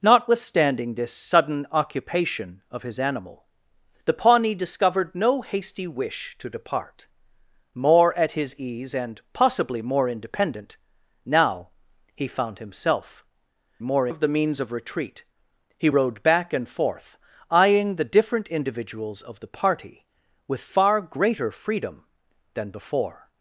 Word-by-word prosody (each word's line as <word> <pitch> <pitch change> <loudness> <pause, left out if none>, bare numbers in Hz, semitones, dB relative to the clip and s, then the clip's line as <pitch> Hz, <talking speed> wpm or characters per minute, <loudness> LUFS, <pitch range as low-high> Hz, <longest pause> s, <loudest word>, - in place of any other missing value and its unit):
Notwithstanding 200 - +4
this 120 0 -2
sudden 150 -4 +3
occupation 155 - -2
of 125 - -9
his 120 -1 -5
animal, 130 -9 -4 0.6
the - - +3
Pawnee 230 -2 +5
discovered 185 0 +2
no 240 +9 +2
hasty 195 -3 -4
wish 165 - -7
to - - -9
depart. - - -8 0.7
More 170 +7 +5
at 165 -2 +2
his 145 -3 -3
ease, 130 0 -4
and 120 -4 -6
possibly 185 - +2
more 130 +1 0
independent, 115 - -5 0.5
now - - +2 0.5
he 140 - -4
found 115 -5 -5
himself 100 -5 -1 0.6
more 130 +1 0
of 155 +6 -7
the 150 - +3
means 150 -1 0
of 125 -3 -6
retreat, 120 -1 -7 0.5
he 155 - +3
rode 130 -7 +2
back 170 +5 +3
and 120 -3 -2
forth, - - -4 0.3
eyeing 200 +3 +5
the 155 -3 -2
different 220 0 +2
individuals 115 - -6
of - - -16
the - - -15
party - - -3 0.4
with 135 -2 -4
far 200 +2 +3
greater 205 +5 -1
freedom 215 -1 -6 0.5
than - - -6
before. - - -6
150 Hz, 130 wpm, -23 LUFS, 125-190 Hz, 0.7 s, Pawnee